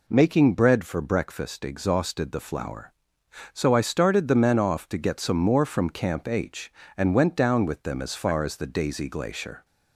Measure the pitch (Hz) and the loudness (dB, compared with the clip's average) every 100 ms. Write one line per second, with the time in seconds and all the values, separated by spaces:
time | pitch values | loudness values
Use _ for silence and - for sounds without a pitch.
0 | _ 117 160 165 139 90 120 123 - 90 | _ 4 4 6 4 6 4 4 0 -6
1 | 73 92 - - 65 - 69 69 98 90 | 0 0 0 -8 -10 -8 -10 -6 -2 0
2 | 87 - 76 76 - 71 58 55 - _ | -2 -6 -6 -6 -8 -8 -8 -12 -18 _
3 | _ _ _ - - - 139 120 113 - | _ _ _ -20 -18 -2 2 2 2 2
4 | 180 196 139 123 117 117 101 80 - 90 | 2 2 2 4 4 4 0 -2 -6 -4
5 | 90 80 - 87 92 131 147 - 87 - | -4 -4 -2 0 2 2 0 -2 -2 -2
6 | 98 78 - 117 55 - - _ - - | -4 -4 -4 -6 -6 -12 -18 _ -18 -2
7 | 95 95 165 165 123 123 90 73 - 67 | 2 4 2 2 0 2 0 -4 -6 -8
8 | 67 - 104 80 73 - 71 87 76 69 | -8 -6 -2 -2 -4 -6 -6 -4 -4 -4
9 | 69 78 57 - - 57 _ _ _ | -8 -8 -8 -10 -12 -16 _ _ _